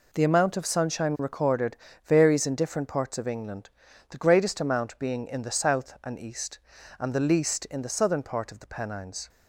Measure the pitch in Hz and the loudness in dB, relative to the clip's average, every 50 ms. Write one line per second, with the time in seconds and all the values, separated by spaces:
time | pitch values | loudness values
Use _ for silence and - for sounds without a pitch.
0 | _ _ _ 165 156 151 160 170 180 190 - 190 165 - - 175 165 160 - - | _ _ _ 2 4 6 6 6 4 4 0 -4 -4 -2 0 0 0 0 0 -2
1 | 165 151 151 147 139 135 - - 151 139 131 120 123 117 - _ - - - _ | -2 -2 0 -2 -4 -6 -2 0 2 2 2 2 0 -4 -4 _ -20 -20 -20 _
2 | _ - 156 156 160 156 151 143 - 143 135 123 160 - - 156 139 - - 143 | _ 4 6 8 8 8 6 4 0 -2 -2 -2 -2 -2 -2 -6 -6 -2 -2 -4
3 | 131 - - - 113 123 117 117 110 104 101 98 104 - _ _ _ - - - | -4 -2 -6 -6 -6 -4 -6 -6 -8 -8 -10 -10 -12 -16 _ _ _ -20 -20 -20
4 | _ _ - - - 165 170 190 190 202 - - 160 143 131 123 117 113 - _ | _ _ -14 0 4 6 6 6 6 0 -4 -4 -2 0 0 0 -2 -4 -6 _
5 | 135 131 127 120 120 - 131 131 113 117 - - - 156 139 131 - - - - | -4 -4 -4 -4 -6 -6 -6 -6 -6 -4 -4 0 2 2 2 2 -2 -8 -20 -12
6 | - 127 120 85 113 113 117 - - - - - _ _ - - - - - _ | -10 -10 -10 -8 -10 -12 -10 -10 -10 -10 -12 -18 _ _ -20 -20 -20 -20 -10 _
7 | 123 131 123 135 139 147 165 165 147 - - - - - 151 139 123 123 - - | -6 -2 0 0 2 4 2 2 2 -2 -4 -6 -8 -8 -8 -8 -6 -6 0 0
8 | 214 196 175 147 131 - - 113 110 - 107 104 - _ - - 117 107 104 98 | 2 2 2 -2 -4 -4 -6 -6 -6 -6 -12 -20 -18 _ -8 -8 -6 -6 -6 -10
9 | 95 92 - - - - _ _ _ | -10 -10 -12 -14 -14 -16 _ _ _